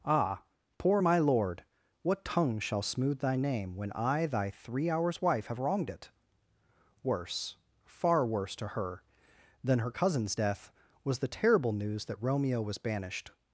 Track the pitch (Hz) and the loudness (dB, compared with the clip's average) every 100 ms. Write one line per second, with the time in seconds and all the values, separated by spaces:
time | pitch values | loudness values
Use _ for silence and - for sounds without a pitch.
0 | 143 151 95 95 _ _ _ _ 180 202 | 2 2 2 -2 _ _ _ _ 2 4
1 | 180 175 147 123 98 87 - _ _ _ | 4 6 6 4 2 -2 -12 _ _ _
2 | 170 190 - - 151 110 - 104 - - | -2 -2 0 2 2 0 -2 -2 -2 -2
3 | 135 139 135 131 139 120 95 90 101 - | -2 0 -2 0 0 -2 -4 -6 -6 -2
4 | 117 147 165 120 101 - - 127 165 160 | -2 0 0 -2 -2 -6 -8 -4 -2 0
5 | 170 165 180 123 - 120 135 202 123 85 | -2 0 0 0 -2 -4 -2 -2 -4 -8
6 | - _ _ _ _ _ _ _ _ _ | -16 _ _ _ _ _ _ _ _ _
7 | 131 98 87 - - - _ _ _ - | -2 -2 -2 -8 -10 -14 _ _ _ -2
8 | 175 165 120 110 95 - 104 - 92 90 | 2 4 2 0 -2 -6 -6 -4 -6 -8
9 | _ _ _ _ _ _ 123 127 120 - | _ _ _ _ _ _ 0 2 0 0
10 | 190 147 104 - 104 101 - _ _ _ | 0 2 -2 0 0 -2 -10 _ _ _
11 | 139 127 - - 220 214 123 104 104 107 | -4 -2 -4 0 4 4 2 0 -2 -4
12 | - 98 120 143 139 120 104 101 117 107 | -6 -4 0 0 2 0 -2 -4 -4 -4
13 | 92 - - _ _ | -4 -8 -12 _ _